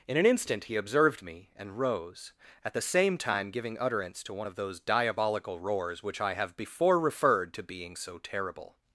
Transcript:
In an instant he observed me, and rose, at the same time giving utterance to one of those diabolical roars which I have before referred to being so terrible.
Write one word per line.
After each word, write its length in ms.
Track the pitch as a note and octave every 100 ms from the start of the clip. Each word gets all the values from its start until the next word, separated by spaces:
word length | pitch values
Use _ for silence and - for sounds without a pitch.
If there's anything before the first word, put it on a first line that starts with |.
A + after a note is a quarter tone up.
| -
In 100 | C#3
an 80 |
instant 400 | G#3+ B3+ - A2
he 100 | -
observed 460 | G#2+ G2 C#3 D#3 A#2+
me, 300 | F2+ E2+ F#2
and 220 | - G2+ G2+
rose, 540 | C3 G2+ E2+ F#2+ - _ - -
at 120 | A2
the 80 | A#2+
same 360 | - F3+ G3 F3
time 320 | - G2+ G2
giving 280 | A#2+ A2+ A2
utterance 460 | B2+ A2 F2+ -
to 100 | -
one 160 | G2 G#2
of 100 | F2+
those 240 | G2 F2
diabolical 760 | - A2 A#2+ G#2 G#2+ G#2+ G#2 F2
roars 460 | F#2+ G2+ F2 F2
which 160 | G2+ F#2
I 120 | G#2
have 220 | F#2 F#2+ -
before 440 | A2 - E3+ F3
referred 540 | D#3 - C#3+ G#2 F2
to 80 | -
being 340 | F#2 F#2 F2 F2
so 220 | - F2
terrible. 580 | - G2+ F#2+ E2 - _ _